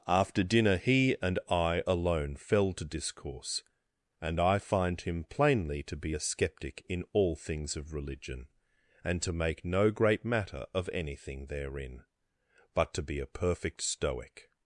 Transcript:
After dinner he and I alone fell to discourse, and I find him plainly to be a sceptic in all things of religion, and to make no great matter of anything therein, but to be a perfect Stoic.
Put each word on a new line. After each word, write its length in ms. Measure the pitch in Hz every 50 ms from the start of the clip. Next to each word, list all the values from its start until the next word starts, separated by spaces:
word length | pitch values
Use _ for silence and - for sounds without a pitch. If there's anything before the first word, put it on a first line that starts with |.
| _
After 360 | - 87 92 98 - _ 104 95
dinner 340 | 90 110 117 110 104 95
he 420 | 87 - 127 131 131 131 131 - -
and 180 | - 92 90 - - -
I 340 | 90 87 85 82 85 87 -
alone 520 | - 92 87 87 87 85 78 71 71 71
fell 360 | - - - 113 104 101 95 90
to 120 | - 87
discourse, 760 | 76 - 80 - - - - - 73 67 - - - - - _ _ _ _ _ _ _ _ _ _ _ _
and 180 | 80 78 82 82
I 180 | 85 90 98
find 420 | 101 - - 107 95 90 90 90 85
him 240 | - 92 85 85 80
plainly 580 | _ - - 143 147 139 110 85 73 71 73 73
to 120 | - -
be 200 | 76 - 80
a 80 | 78 76
sceptic 640 | - - - - - - _ _ - 69 - - _ -
in 160 | 92 87 87 _
all 220 | - 107 98 87 80
things 420 | - - - 80 76 76 73 -
of 180 | 80 71 78 78
religion, 540 | 73 71 69 67 67 - - 65 64 69 _ _ _ _ _ _ _ _ _ _ _
and 200 | - 85 90 87
to 100 | - 95
make 320 | 85 82 82 82 80 - -
no 260 | 87 90 95 104 110
great 340 | 107 - 110 107 107 - -
matter 420 | 113 120 113 98 - - 69 58 _ -
of 140 | 95 90 -
anything 560 | - 92 82 73 69 - - 78 67 67 69
therein, 580 | 69 71 71 69 69 69 69 67 64 62 62 _ _ _ _ _ _ _ _ _ _ _ _ _ _ _
but 180 | 87 82 - -
to 80 | -
be 160 | 80 73 73 71
a 80 | 67
perfect 540 | - _ - - 90 85 - - 82 - -
Stoic. 680 | - - - _ 80 73 65 62 60 - _ - - _ _ _ _